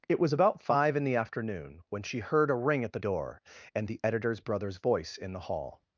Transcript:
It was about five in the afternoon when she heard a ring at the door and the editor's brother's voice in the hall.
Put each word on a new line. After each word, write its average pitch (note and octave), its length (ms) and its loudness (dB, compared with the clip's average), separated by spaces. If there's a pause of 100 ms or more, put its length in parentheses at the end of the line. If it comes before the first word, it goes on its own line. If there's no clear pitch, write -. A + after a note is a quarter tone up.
It F3 100 2
was D#3+ 140 4
about F3 280 4
five C#3+ 340 4
in C#3+ 80 2
the C3+ 120 2
afternoon G2 720 -4
when G2+ 140 -6
she - 160 -6
heard D3 320 2
a C3+ 40 4
ring C3 280 0
at A2+ 100 -6
the A#2 60 -4
door E2+ 440 -4 (340)
and G#2+ 120 -2
the A2 160 -8
editor's A2+ 360 0
brother's G2+ 380 -4
voice G2+ 400 0
in F#2 160 -8
the F#2 80 -8
hall. D2+ 420 -8 (160)